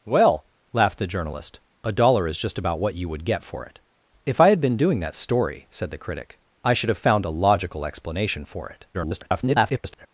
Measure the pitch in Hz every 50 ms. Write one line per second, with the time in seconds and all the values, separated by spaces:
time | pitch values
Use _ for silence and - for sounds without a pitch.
0 | _ 104 120 175 226 185 82 76 _ _ _ _ _ _ - 117 107 95 - -
1 | 104 90 95 92 82 76 69 67 - - - - _ _ _ _ - 113 101 110
2 | 117 127 131 104 87 80 78 - - 101 - - 87 87 82 80 92 104 87 87
3 | 90 82 78 76 82 104 104 85 - - - 64 60 - _ - _ _ _ _
4 | _ _ _ _ _ 143 123 - 165 190 214 170 143 127 123 107 143 190 160 98
5 | 82 76 - - - - 120 123 107 73 71 65 - _ - - 92 76 71 -
6 | - - 82 71 - _ - _ _ _ _ _ - 123 123 - - 110 104 -
7 | - 127 110 104 92 82 80 80 95 98 104 98 95 87 - 78 73 73 - -
8 | - 82 80 92 107 101 - 85 73 - - 92 - - - _ - _ _ 92
9 | 82 78 92 - - _ 92 - - 127 139 120 110 - 135 - - - - _
10 | - _